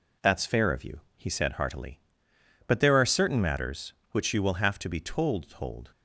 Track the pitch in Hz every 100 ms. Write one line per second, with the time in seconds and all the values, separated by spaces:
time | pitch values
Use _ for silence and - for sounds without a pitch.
0 | _ _ 98 95 - 117 104 65 - 78
1 | _ _ 92 - 71 - 69 67 67 -
2 | _ _ _ _ _ _ - 120 143 135
3 | 123 - 190 131 87 71 64 69 - _
4 | _ 110 - 110 98 90 101 101 95 82
5 | - - 160 101 - - 64 57 - _